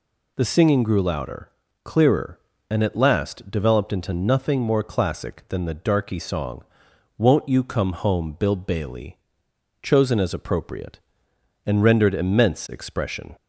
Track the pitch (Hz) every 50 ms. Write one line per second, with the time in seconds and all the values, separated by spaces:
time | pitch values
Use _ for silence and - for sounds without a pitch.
0 | _ _ _ _ _ _ _ - 123 - - 170 165 160 147 131 117 107 107 101
1 | 90 90 80 73 65 - - - - _ _ _ _ _ _ _ _ - - 160
2 | 160 139 101 73 - - 87 _ _ _ _ _ _ _ 110 107 110 107 - 104
3 | 127 143 117 82 73 - - - - 95 95 107 95 113 110 107 95 - 107 92
4 | 87 - 90 87 92 107 131 131 - - 143 131 120 110 110 107 104 - - -
5 | 101 85 78 - - 62 - - _ _ 98 90 90 82 80 78 _ 113 101 101
6 | - - 95 85 - - 95 82 69 64 60 - - _ _ _ _ _ _ _
7 | _ _ _ - 107 123 139 151 - 143 131 131 127 - - 120 98 95 85 -
8 | - 104 95 87 82 78 76 - 104 101 104 92 92 - 90 82 76 64 62 60
9 | 64 78 - _ _ _ _ _ _ _ _ _ _ _ _ _ - - 147 139
10 | 139 127 123 107 95 87 - 80 _ - 98 82 - - 67 50 50 - - _
11 | _ _ _ _ _ _ _ _ _ _ _ _ _ - 104 104 104 113 113 113
12 | 107 98 92 78 87 92 98 117 120 95 73 - - - - - - - _ -
13 | 73 69 - - - - - _ _